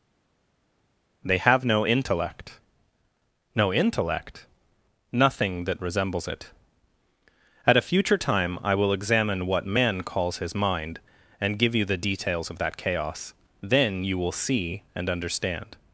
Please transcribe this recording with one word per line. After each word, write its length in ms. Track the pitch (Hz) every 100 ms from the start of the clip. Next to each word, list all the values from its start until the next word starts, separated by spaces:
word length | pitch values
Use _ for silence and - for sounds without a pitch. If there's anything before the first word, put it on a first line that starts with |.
| _ _ _ _ _ _ _ _ _ _ _ _
They 120 | 92 92
have 260 | 123 127
no 240 | 127 107 101
intellect." 720 | 123 - 90 85 - - - _ _ _ _ _ _ _ _ _
"No 180 | 110 101
intellect?" 720 | 101 220 - 85 78 - - - _ _ _ _ _ _
"Nothing 500 | 120 135 - 101 90
that 160 | 87 87
resembles 460 | 90 95 95 90 87
it. 240 | 82 - - _ _ _ _ _ _ _ _ _ _
At 120 | - 123
a 120 | -
future 280 | 180 196 196
time 420 | - 101 87 87
I 140 | 101
will 180 | 98 101
examine 540 | 98 98 113 107 95 90
what 320 | 92 - 110
man 260 | 123 92
calls 360 | 90 98 90 -
his 160 | 87
mind 460 | 98 101 87 78 - _ _ _ _
and 200 | 101 104
give 180 | 117 117
you 80 |
the 140 | 98 95
details 520 | 98 98 - 87 82
of 80 | 82
that 200 | 80 -
chaos, 560 | 98 87 76 - - _ _ _
then 420 | 98 131 120 95
you 140 | 95 92
will 160 | 87
see 520 | - - 131 87 92 _ -
and 140 | 90
understand. 680 | 87 85 - 95 85 - - _